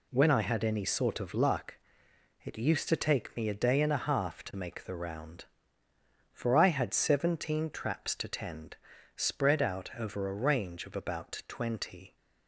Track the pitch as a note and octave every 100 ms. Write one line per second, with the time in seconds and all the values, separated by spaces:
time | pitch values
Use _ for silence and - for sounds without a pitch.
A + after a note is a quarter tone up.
0 | _ B2+ D#3 B2+ F#2+ A2+ A2 G#2+ F#2+ -
1 | A#2+ - F#2 A2 C#3 F2+ - - _ _
2 | _ _ _ _ - - C3 D#3 - D#3
3 | - C#3 - - G#2+ G#2 B2 C#3 D3+ C#3+
4 | - C3 F2+ - - G2 F2 - - F2
5 | E2+ D#2+ D#2+ E2 - _ _ _ _ _
6 | _ _ _ - A#2+ C3 F#3 C#3+ A2 -
7 | - C#3+ F3 E3 - D#3 D#3+ - A2 -
8 | - - - - F#2+ D#2 D#2+ - - -
9 | - - - - C#3 D3+ A#2+ F#2 - -
10 | G#2+ G2+ G2 G2+ C3+ C#3 F#2 E2+ G#2 F#2+
11 | - E2+ - - - - A#2 A2 - F2+
12 | F#2+ _ _ _